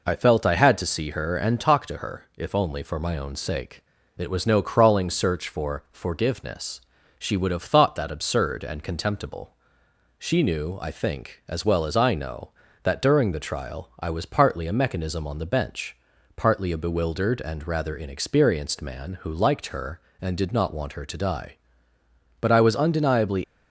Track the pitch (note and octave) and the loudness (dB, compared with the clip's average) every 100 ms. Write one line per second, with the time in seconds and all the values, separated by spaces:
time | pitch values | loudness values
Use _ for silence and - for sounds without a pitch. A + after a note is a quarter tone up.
0 | - E2+ B2 A2+ F#2+ F2 C#3 G#2 F2 - | -2 2 4 4 4 6 4 4 -2 -4
1 | D2+ D2+ D#2 E2+ G#2+ A#2 - C#3+ - C#2+ | -6 -4 -4 -2 0 0 2 2 0 -8
2 | - - _ - D#2+ G2+ F2+ C#2+ C#2+ E2 | -8 -12 _ -8 -2 0 0 -4 -4 -4
3 | E2+ D#2 C#2 C#2 - D#2 A#1+ - _ _ | -2 -4 -6 -6 -4 -4 -6 -18 _ _
4 | _ - F2 F#2 A2+ G#2+ - - A2+ G2+ | _ -10 -4 -2 4 2 4 6 8 6
5 | F2+ - G2 F2 - F2 D2 C#2+ _ - | 2 0 0 0 -6 -6 -4 -6 _ -8
6 | F#2 F2 A#2+ A#2+ - G#1 - - _ _ | -6 0 -2 -2 -10 -10 -12 -12 _ _
7 | _ _ - G2 F#2 F2 - D3+ C#3+ - | _ _ -2 0 0 -2 4 6 6 2
8 | D2+ D2+ - A#2+ E2 A#1 A#1+ D#2 - E2 | -6 -6 -2 0 0 -4 -8 -8 -6 -4
9 | G#2+ G2+ D2+ - - _ _ _ _ _ | -4 -4 -8 -10 -14 _ _ _ _ _
10 | _ _ - E3+ B2+ D#2 D#2 F#2+ D#2 - | _ _ -2 2 2 0 -4 -6 -10 -4
11 | G#2+ C#2 - - - E2+ G#2+ F#2 D#2 A2 | -4 -4 -10 -18 -10 -2 2 2 2 2
12 | B2 E2+ C2 A#1 - _ _ _ F#2 E2+ | 2 0 -4 -10 -14 _ _ _ -2 2
13 | C3 D3 A2 D#2 - C#2 B1 - - - | 4 4 2 -2 -6 -6 -6 -10 -12 -8
14 | F2 E2 - - C#3 - D#2+ A2 C3+ - | -4 -4 -2 4 4 4 -2 0 0 -2
15 | D#2+ D#2+ D2+ D2+ E2 C3 G2 - - - | -4 -4 -6 -6 -2 -2 -2 -8 -14 -16
16 | _ _ _ - A2+ A2 F#2 D#2+ E2+ E2+ | _ _ _ 0 2 2 -2 -2 -2 0
17 | E2 E2 G2+ B2 - D#2 D#2+ E2 D2+ D2+ | 0 0 0 -2 -4 -6 -4 -4 -4 -6
18 | D2 D2 - D3 C3+ D#2+ D2 - C#2+ C2 | -10 -8 0 4 4 2 -4 -6 -8 -8
19 | D2 F2+ E2 D#2+ A2+ D3 - C#2+ C2 F2 | -10 -8 -6 0 2 2 -6 -10 -10 -12
20 | _ _ F#2 F2+ F#2 A2+ F#2 D#2 C#2+ D2 | _ _ -6 -2 0 0 0 -2 -8 -8
21 | C#2+ D#2+ G2 D2+ G1+ - _ _ _ _ | -12 -4 -4 -4 -8 -20 _ _ _ _
22 | _ _ _ _ A2 A2+ A2+ A2+ D#3 D#3 | _ _ _ _ 4 6 6 4 0 2
23 | D3 B2 G#2 F#2+ - _ _ | 2 2 2 0 -4 _ _